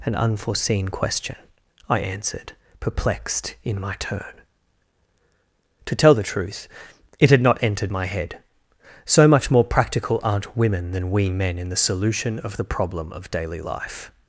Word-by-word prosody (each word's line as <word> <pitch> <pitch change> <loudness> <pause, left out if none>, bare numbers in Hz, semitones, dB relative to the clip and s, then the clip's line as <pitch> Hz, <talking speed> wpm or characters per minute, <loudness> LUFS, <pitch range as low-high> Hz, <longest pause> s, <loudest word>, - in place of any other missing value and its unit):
"An 115 - -2
unforeseen 105 -2 -1
question," - - -3 0.5
I - - +2
answered, 95 +1 -6 0.3
perplexed - - -3
in 105 -4 -4
my 100 0 -6
turn. - - -8 1.4
To - - -4
tell 155 -1 +9
the 105 - -1
truth, - - -6 0.5
it 145 - +7
had 140 -3 +8
not 125 -1 +3
entered 105 -3 -1
my 95 -2 -3
head, 90 - -6 0.7
so 155 - +8
much 145 -4 +5
more 120 -2 +7
practical 115 -2 0
aren't 105 +1 -3
women 100 -7 0
than 90 -1 -4
we 100 -1 +1
men 90 -1 -3
in 90 0 -7
the 90 - -7
solution 110 +3 +1
of 105 -4 -9
the - - -3
problem 85 -1 -5
of 90 +1 -14
daily 80 0 -6
life! - - -9
100 Hz, 155 wpm, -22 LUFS, 95-115 Hz, 1.4 s, tell